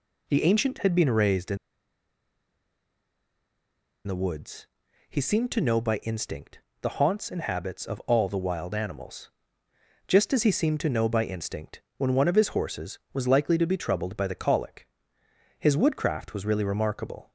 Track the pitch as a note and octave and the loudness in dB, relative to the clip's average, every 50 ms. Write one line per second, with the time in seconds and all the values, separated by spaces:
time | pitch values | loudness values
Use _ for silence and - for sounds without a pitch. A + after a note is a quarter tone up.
0 | _ _ _ _ _ _ D3 C#3+ D3 E3 G#3 A3 - C4+ B3 - - F#3+ F3 F3+ | _ _ _ _ _ _ 0 2 4 4 2 2 2 -2 -4 0 0 2 4 4
1 | E3 C#3 A2+ A2 G#2+ G2+ G2 F#2 F#2 - G2+ F#2+ _ _ _ _ _ _ _ _ | 4 4 4 4 4 4 2 0 0 -4 -6 -6 _ _ _ _ _ _ _ _
2 | _ _ _ _ _ _ _ _ _ _ _ _ _ _ _ _ _ _ _ _ | _ _ _ _ _ _ _ _ _ _ _ _ _ _ _ _ _ _ _ _
3 | _ _ _ _ _ _ _ _ _ _ _ _ _ _ _ _ _ _ _ _ | _ _ _ _ _ _ _ _ _ _ _ _ _ _ _ _ _ _ _ _
4 | _ G2+ F#2+ F2+ F#2+ F#2 D#2+ D2+ D2 - - - - _ _ _ _ _ _ _ | _ -6 -2 0 0 0 -2 -4 -8 -12 -16 -18 -18 _ _ _ _ _ _ _
5 | _ _ - - - - G#3 A3 B3 B3 - A#3 E3 A#2+ A#2 A2+ A#2 A#2 A2 - | _ _ -4 -4 0 2 0 0 0 0 0 0 2 2 2 2 2 0 -2 -2
6 | - A2+ A2 G#2+ - - D#2+ C#2+ - - - - _ _ _ _ - A#2 - - | -2 -4 -4 -4 -4 -6 -8 -10 -10 -16 -20 -20 _ _ _ _ -6 -6 0 2
7 | C#3+ E3 G3+ G#3 - - F3+ F3+ - - F#2+ F2+ F2 F#2 F2 - - - G#2+ G2+ | 2 2 2 -2 -8 -8 -8 -6 -4 -4 -4 -4 -4 -6 -8 -8 -8 -8 -8 -8
8 | - - A#2+ A#2 G#2 F#2 G2+ G2 F2+ F2+ F2 E2 D#2+ F2+ G#2 G#2+ A2 G2 D#2 B1+ | 0 2 2 2 2 0 -2 -2 -2 -2 -2 -2 -4 -4 -4 -4 -4 -6 -6 -10
9 | B1+ - - - - _ _ _ _ _ _ _ _ _ _ _ _ _ _ _ | -12 -12 -14 -16 -18 _ _ _ _ _ _ _ _ _ _ _ _ _ _ _
10 | _ - - G3+ - - C4+ B3 - A3+ - - - D#3 D#3 D3+ - D3+ B2 A2+ | _ 2 4 4 4 4 0 2 2 2 2 2 0 0 0 0 0 0 2 2
11 | A2+ A2+ A2+ A2+ A2 - F#2 F2 - - - D#2+ D2+ _ - - _ _ _ _ | 2 2 2 0 0 -2 -6 -8 -6 -8 -8 -8 -8 _ -18 -20 _ _ _ _
12 | C#3 B2+ B2+ C3 C#3+ E3+ F3 G#3+ G#3+ - - G#2 D#2+ - - - D#2+ - - - | -2 0 2 2 2 4 4 4 2 4 0 -2 -2 -2 -6 -8 -8 -10 -10 -16
13 | _ _ _ C#3 B2 B2+ C3 C#3+ D3 - E3+ E3 E3+ E3 F#3+ F3+ - - G2 E2+ | _ _ _ -4 2 4 4 4 4 2 2 2 2 0 0 -2 0 -2 0 0
14 | F#2 F#2 G2 - G2 F#2 F#2 _ - D3+ C3 F2 B1 - _ - - _ _ _ | 0 -4 -2 -4 -2 -2 -4 _ 2 2 2 2 0 -4 _ -20 -20 _ _ _
15 | _ _ _ _ _ _ _ _ _ _ _ _ - D3+ C#3 C#3+ G#3+ D4+ - - | _ _ _ _ _ _ _ _ _ _ _ _ 2 2 4 4 2 2 2 0
16 | - G2+ D#2 D2+ - - - G2+ F#2+ G#2 G#2+ G#2+ G#2 G2 G2+ G#2 A2 G#2+ G#2 - | -2 -2 -2 -2 -6 -6 -8 -6 -2 0 0 0 0 -2 0 0 0 -2 -2 -4
17 | - - F2+ F2 - _ | -8 -8 -10 -12 -12 _